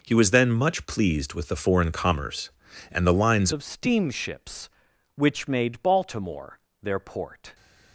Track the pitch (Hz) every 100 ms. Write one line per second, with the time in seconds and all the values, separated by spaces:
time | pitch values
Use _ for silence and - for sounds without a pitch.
0 | - 117 101 127 127 117 151 - - -
1 | 98 76 67 82 - - - 90 82 -
2 | 90 78 58 - - _ _ - - 87
3 | 87 90 110 110 92 147 - - 247 233
4 | 165 - - 71 - - - _ _ _
5 | _ - 147 - - 131 120 117 185 190
6 | 180 113 92 71 67 - _ _ 104 98
7 | - 104 78 - - - _ _ _